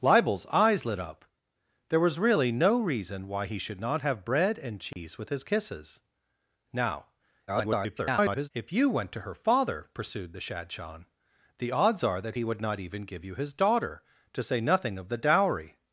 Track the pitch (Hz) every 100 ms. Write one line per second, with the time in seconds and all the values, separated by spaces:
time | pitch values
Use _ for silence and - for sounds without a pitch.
0 | 127 214 160 98 - 160 220 196 120 98
1 | 85 78 _ _ _ _ _ _ _ 165
2 | 170 151 226 202 123 117 175 240 208 123
3 | 90 95 98 101 101 107 - 95 113 147
4 | 147 117 101 135 190 220 127 104 - 90
5 | 82 - 107 143 - 214 208 82 76 -
6 | _ _ _ _ _ _ _ 120 117 73
7 | - _ _ _ - 104 107 110 101 -
8 | - 127 208 101 143 120 - 196 277 147
9 | 98 - 104 87 - 254 247 80 - -
10 | 107 107 90 92 - 90 85 - 80 82
11 | 87 _ _ _ _ _ 120 123 202 202
12 | 113 92 110 120 113 107 110 101 90 104
13 | 98 87 95 92 143 - 196 233 110 76
14 | _ _ _ - 120 123 120 185 120 95
15 | 92 117 147 170 196 98 78 _ _